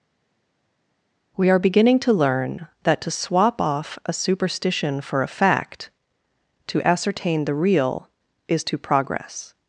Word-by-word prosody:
We 185 -1 +3
are 185 - +6
beginning 210 +7 +5
to 245 - +2
learn 140 - -1 0.2
that 160 -4 +2
to 165 - -5
swap 185 +8 +1
off 150 +1 -3
a 170 - -4
superstition 185 -5 -1
for 140 -1 -2
a - - -2
fact, - - 0 0.7
to - - -2
ascertain 175 -3 0
the 145 -1 -2
real, 155 -4 0 0.4
is 160 -2 0
to 155 - -4
progress. 135 -2 -3
170 Hz, 130 wpm, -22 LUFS, 145-190 Hz, 0.7 s, are